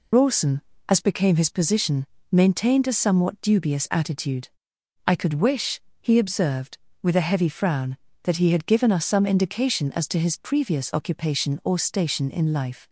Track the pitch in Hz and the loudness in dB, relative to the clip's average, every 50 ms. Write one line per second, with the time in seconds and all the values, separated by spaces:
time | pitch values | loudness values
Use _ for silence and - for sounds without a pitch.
0 | _ _ - 247 269 277 - - - 143 135 139 _ - - - _ - 196 - | _ _ 2 4 4 4 2 0 0 0 -2 -2 _ -14 -20 -20 _ 0 0 2
1 | - 208 - - 190 196 175 156 165 - _ - 165 - 208 220 - - 143 135 | 2 -2 0 2 2 2 4 4 2 0 _ -2 0 0 0 0 0 -2 -2 -2
2 | 135 _ - - _ _ - 180 185 190 185 - - 240 262 269 247 262 233 - | -4 _ -14 -20 _ _ 4 4 4 4 2 2 0 2 2 2 2 0 -2 0
3 | - 214 190 180 180 180 208 _ - 208 214 196 156 156 143 143 - - - 165 | 0 2 2 2 2 0 -4 _ 0 2 2 2 2 -2 -2 -2 -4 -2 -2 -2
4 | 156 - 151 - - 143 131 127 131 _ _ _ _ _ _ _ _ _ _ _ | -2 -2 -6 -6 -4 -4 -4 -4 -8 _ _ _ _ _ _ _ _ _ _ _
5 | _ - 185 - - 160 147 147 180 254 285 233 - - - - _ - - _ | _ -2 0 0 0 -2 0 2 0 0 0 -2 -6 -8 -8 -10 _ -20 -20 _
6 | _ - 226 233 220 185 - - 180 147 131 131 131 - - _ _ - - _ | _ 2 2 2 2 0 -2 0 0 0 0 -4 -6 -8 -14 _ _ -20 -18 _
7 | - 180 165 180 160 165 190 180 180 156 - - 202 180 151 135 131 131 131 _ | -2 0 0 2 0 0 0 0 0 -2 -2 -2 -2 -2 0 -2 -4 -6 -8 _
8 | _ - _ _ _ 180 170 170 180 170 170 165 - - 214 226 254 233 196 165 | _ -20 _ _ _ -4 0 2 2 2 2 0 2 2 2 2 4 2 2 2
9 | - - - 196 196 202 196 185 190 185 - - 254 262 - - 147 139 - 170 | 0 0 0 0 2 2 2 0 0 0 -2 -4 -2 -2 -2 -2 -4 -4 -4 -4
10 | 160 - - 165 165 170 - - - - 285 294 277 - 170 139 131 - - 160 | -6 -2 -2 -2 0 -2 -2 -4 -4 -2 -2 -2 0 0 -2 -2 -2 -4 -4 -4
11 | _ - 160 - - 156 143 - - 143 139 143 _ 180 185 170 - - - 202 | _ -4 -6 -4 -4 -4 -2 -2 -2 -4 -4 -4 _ -4 -2 -2 -2 -4 -2 -2
12 | 175 151 - - 139 135 - 175 160 156 156 147 131 127 127 - - _ | -2 -2 -2 -4 -4 -4 -2 -2 0 0 0 -2 -4 -6 -8 -12 -18 _